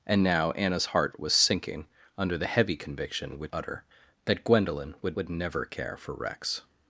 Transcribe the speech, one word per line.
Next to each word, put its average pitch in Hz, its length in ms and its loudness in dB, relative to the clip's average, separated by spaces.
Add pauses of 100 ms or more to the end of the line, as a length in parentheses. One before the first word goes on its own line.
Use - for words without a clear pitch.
And 101 180 4
now 82 280 4
Anna's 92 360 0
heart 78 320 2
was 76 140 -2
sinking - 540 2 (300)
under 90 200 0
the 76 100 -2
heavy 95 280 2
conviction 71 640 -8
which 76 140 -8
utter, - 300 -6 (420)
that 98 180 0
Gwendolen 85 580 2
would 90 160 -2
would 85 160 -4
never 82 360 -2
care - 320 -6
for - 180 -10
Rex. - 480 -6 (280)